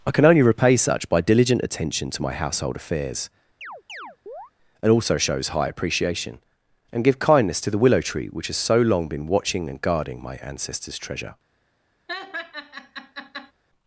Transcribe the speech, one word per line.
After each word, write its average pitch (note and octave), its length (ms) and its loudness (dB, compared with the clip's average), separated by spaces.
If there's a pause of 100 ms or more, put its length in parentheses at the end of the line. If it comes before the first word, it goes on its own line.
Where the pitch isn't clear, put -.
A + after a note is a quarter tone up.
I - 80 -2
can C3+ 140 6
only D#3+ 160 8
repay B2+ 360 6
such - 320 -2
by E2+ 120 4
diligent A#2 420 4
attention - 480 -6
to - 120 -8
my C2+ 100 -4
household C#2 420 -4
affairs, C#2 540 -6 (1500)
and A2 100 4
also A2 240 2
shows C2+ 320 -4
high D2 200 -2
appreciation E2+ 680 -4 (540)
and A#2 100 -4
give C3 160 4
kindness A#2+ 440 4
to G#2 80 -2
the G#2 80 -2
willow A2+ 220 6
tree C2+ 260 -6
which - 220 -10
has D#2+ 80 -6
so A2+ 220 2
long F#2+ 300 2
been D2+ 180 -6
watching F2+ 420 -2
and C2+ 120 -10
guarding C#2+ 420 -4
my C2 140 -12
ancestor's C#2 600 -12
treasure. C2 360 -12 (2500)